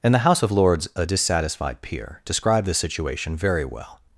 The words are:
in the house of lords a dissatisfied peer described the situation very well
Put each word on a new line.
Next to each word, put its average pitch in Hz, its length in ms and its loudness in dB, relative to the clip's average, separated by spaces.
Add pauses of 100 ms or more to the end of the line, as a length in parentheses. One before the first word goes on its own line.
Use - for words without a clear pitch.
in 120 100 4
the 127 60 4
house 165 220 4
of 101 100 0
lords 92 440 4
a 87 100 0
dissatisfied 82 760 -2
peer - 440 -10
described 110 440 0
the 85 60 -2
situation 80 600 -4
very 85 300 0
well 58 340 -12 (180)